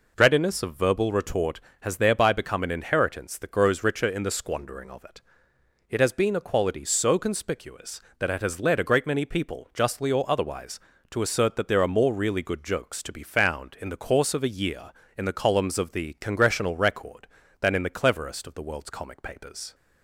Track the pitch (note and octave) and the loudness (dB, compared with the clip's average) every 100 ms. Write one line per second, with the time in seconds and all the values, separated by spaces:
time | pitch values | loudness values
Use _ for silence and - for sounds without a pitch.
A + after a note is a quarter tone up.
0 | _ - B2 D3 F3+ - F2+ D2+ F#2+ G2 | _ 4 6 6 2 -2 -8 2 2 4
1 | A2 G2+ - F#2+ D#2+ - - _ G#2 F#2 | 2 0 0 -2 -2 -4 -18 _ -8 2
2 | G#2+ A2 A2 G#2+ - F#2+ F2+ E2+ - D#3 | 2 6 4 4 -2 -4 -2 -4 0 2
3 | F#2+ - B1 - - G2+ G2 F#2 A2 - | 2 -2 -14 -12 -4 4 4 4 0 0
4 | A2 G2 G2 - - D2+ C#2 C2 B1+ B1+ | -2 -2 -4 -4 -4 -6 -6 -14 -14 -18
5 | - - _ _ _ _ _ _ _ A#2 | -18 -20 _ _ _ _ _ _ _ 2
6 | B2+ - G3+ G3 - A#2+ G2 D#2+ C#2+ - | 2 2 0 0 0 2 2 -2 -4 0
7 | A#2 F3+ G#2+ G#2 - D3 - - - - | 2 2 0 -6 -6 -8 -10 -18 -16 -16
8 | _ _ F#2 F#2 G2+ E2+ C3+ D#3 F2 B2 | _ _ -4 -2 -4 -2 0 0 2 2
9 | D3 C#3+ D3 E3+ - - - - B2+ - | 2 -4 -2 -4 -4 -10 -10 0 0 0
10 | C3+ C3 C3+ C#3+ D2+ C2 B1+ - _ _ | 0 0 2 0 -2 -6 -12 -16 _ _
11 | _ A#2+ G#2 - A2+ - G#2+ G2+ F2+ G2 | _ -4 -2 2 2 0 2 2 4 4
12 | C3+ G2+ G#2 F#2+ E2+ D#2+ D2+ F2+ - - | 2 2 -2 -2 -4 -8 -2 -4 -4 -12
13 | - - C#2+ A#2 G2 D2 C2 - G2 E2+ | -12 -12 -2 2 2 0 -10 -12 -10 -10
14 | - C3 C#3 D3 C3 F#2+ G2 C2 - _ | 2 2 2 -2 -4 -2 -4 -4 -14 _
15 | _ - F#2+ - A#2 G2 F#2+ G2+ E2+ F#2+ | _ -6 -4 0 2 4 2 -2 -4 -6
16 | D#2+ - A2 G2+ A#2 - F#2+ E2+ G2+ - | -8 -10 -8 2 2 2 -4 2 0 0
17 | - - - _ _ _ G2 F#2+ F2+ - | -16 -18 -20 _ _ _ 0 0 -2 2
18 | C3 F#2+ C#2 - - - D#2 D2+ - - | 2 2 -6 -10 -12 -12 -10 -10 -12 -12
19 | C#2 - - - - - - _ _ _ | -12 -12 -14 -14 -16 -14 -14 _ _ _